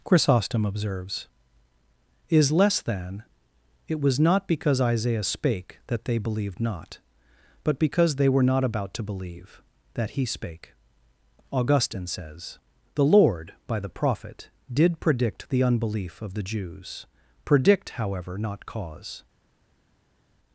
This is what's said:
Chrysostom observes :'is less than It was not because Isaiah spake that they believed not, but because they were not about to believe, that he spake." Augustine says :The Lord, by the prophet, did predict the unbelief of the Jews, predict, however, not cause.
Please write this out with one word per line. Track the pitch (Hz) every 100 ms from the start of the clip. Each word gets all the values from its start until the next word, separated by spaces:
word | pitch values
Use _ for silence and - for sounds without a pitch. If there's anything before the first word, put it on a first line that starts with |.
Chrysostom | - 175 - 120 - 113
observes | 107 101 104 95 95 - - _ _ _ _ _ _ _ _ _ _
:'is | 160 139
less | 156 202 -
than | - 98 90 101 - _ _ _ _ _ -
It | 156
was | 139 127
not | 160 196 -
because | 160 156 131
Isaiah | 123 117 117 113
spake | 104 - 139 98 - - -
that | 117
they | - 117
believed | 107 107 101 95
not, | 117 90 - - _ _ _ _ _ _
but | - 143
because | 156 - 170
they | 139 139
were | 131
not | 127 131
about | 127 107 98
to | -
believe, | 101 95 92 85 90 - _ _ _
that | - 110
he | -
spake." | 127 - 90 82 - _ _ _ _ _ _ _ _
Augustine | 131 123 143 - 98 90
says | - 78 78 - - _ _ _
:The | -
Lord, | 143 208 151 85 82 - -
by | 110
the | 95
prophet, | - 143 110 95 - - _ -
did | 123 175 165
predict | 170 127 120 - -
the | 127
unbelief | 127 120 110 107 90 -
of | 104
the | 101
Jews, | 95 107 90 85 87 - - _ _ _
predict, | - 143 131 202 -
however, | - 104 95 90 92
not | 107 101
cause. | - 113 85 78 - - _ _ _ _ _ _ _ _ _ _ _ _ _